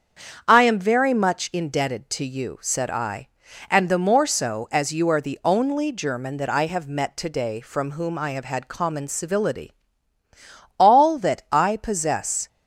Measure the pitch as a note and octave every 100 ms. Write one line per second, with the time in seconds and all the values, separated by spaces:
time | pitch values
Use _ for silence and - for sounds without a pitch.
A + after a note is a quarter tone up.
0 | _ - - - - A3+ A#3+ G#3+ F#3+ A#3+
1 | C4+ A#3+ F#3+ F3 - F3 E3 C#3 C#3 A#2
2 | - - C3+ C3 A#2 C#2+ - - B2 A#2
3 | A2+ G2+ C3+ _ _ - - G3 F3+ F3+
4 | F#3 B3 D4 - B2 A2 A#2+ D3+ C#3+ D#3
5 | E3 D3+ C#3+ C3 D#3+ G3+ C4+ C#4+ D4+ A#3
6 | D3 B2 C3 C#3+ C3+ C3 D#3+ F3+ C#3+ C#3+
7 | C#3 - E3 D3 A#2 A2 - D3 C#3 D3
8 | E3+ E3 D3 C3+ B2+ C3 - - E3+ D3+
9 | C#3 - E3 G3+ G3+ F#2+ D#2 _ _ _
10 | _ _ _ _ - - - - F#3+ B3+
11 | D#4 D#4 F3 B2 _ D3 F#3 A3 - F#3+
12 | D#3 A#2 - - - _